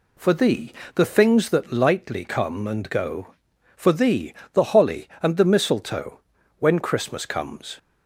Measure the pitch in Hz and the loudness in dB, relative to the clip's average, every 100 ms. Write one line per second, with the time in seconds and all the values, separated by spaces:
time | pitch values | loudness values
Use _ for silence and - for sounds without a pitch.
0 | _ _ - 170 247 - - - - - | _ _ -2 2 0 0 -6 -18 -8 -2
1 | 170 - 220 226 - 156 - 120 131 185 | 2 4 4 4 2 -2 -2 0 2 0
2 | - - 90 - 90 90 104 110 101 107 | -4 -12 -6 -4 -4 -4 -6 -6 -4 -6
3 | 85 80 - _ _ _ _ _ 180 165 | -4 -8 -12 _ _ _ _ _ 0 2
4 | 254 131 78 - - - 170 214 139 73 | 0 0 -4 -16 -2 0 4 4 4 -2
5 | - - 165 165 185 196 - 110 - 80 | -12 -4 -2 2 2 2 2 -2 -2 -8
6 | - - _ _ _ _ 151 170 - - | -8 -16 _ _ _ _ 0 0 -2 -6
7 | - - - - 73 - - - _ _ | -6 -12 -8 -8 -8 -14 -18 -20 _ _